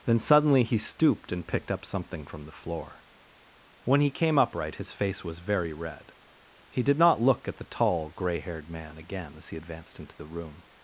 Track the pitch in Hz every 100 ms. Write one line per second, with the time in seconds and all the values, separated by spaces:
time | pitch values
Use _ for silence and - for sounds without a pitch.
0 | - 117 - 151 151 135 120 113 - -
1 | 156 107 - 90 - 95 - 92 - 95
2 | 87 85 76 78 76 - 85 82 71 -
3 | - - - - - - - - - 143
4 | 147 - 160 151 123 85 78 - - -
5 | 101 95 87 82 87 101 85 76 82 73
6 | - - - - - - - - 120 143
7 | 170 127 120 - - - - - 113 87
8 | 78 - 92 85 80 82 76 82 80 76
9 | 80 95 80 76 - 80 80 82 82 -
10 | 73 - 76 82 82 78 - -